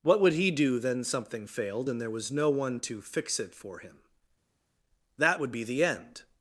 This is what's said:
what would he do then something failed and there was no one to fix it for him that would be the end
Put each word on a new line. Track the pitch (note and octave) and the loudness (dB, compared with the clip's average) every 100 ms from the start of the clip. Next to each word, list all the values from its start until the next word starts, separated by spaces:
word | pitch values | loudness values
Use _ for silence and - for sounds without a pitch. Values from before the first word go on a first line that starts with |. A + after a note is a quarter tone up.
what | D3+ G3+ | 6 6
would | F#3+ | 6
he | D#3 F#3+ | 6 2
do | D3 C#3+ B2 | 4 2 2
then | B2+ B2 | 0 -2
something | A#2+ C3 A2 A2+ | -2 -4 -4 -10
failed | G#2 - G#2 G#2+ C3 | -8 -6 -4 -2 -4
and | A#2 | -4
there | A2+ | -4
was | A2 A2 | -6 -4
no | C#3+ D3+ | 0 2
one | C#3 C3+ A#2+ | 2 -2 -4
to | - A2 | -8 -10
fix | - D#3+ D3+ - | -6 -6 -4 -6
it | G2 | -6
for | - G2+ E2+ | -12 -14 -14
him | E2+ D2+ _ _ _ _ _ _ _ _ _ _ _ - | -16 -20 _ _ _ _ _ _ _ _ _ _ _ 2
that | D#3 F3 | 2 2
would | C3+ | -4
be | A#2 | -4
the | A2+ C3 | -4 0
end | E3+ B2 - - - _ | 0 0 -8 -20 -20 _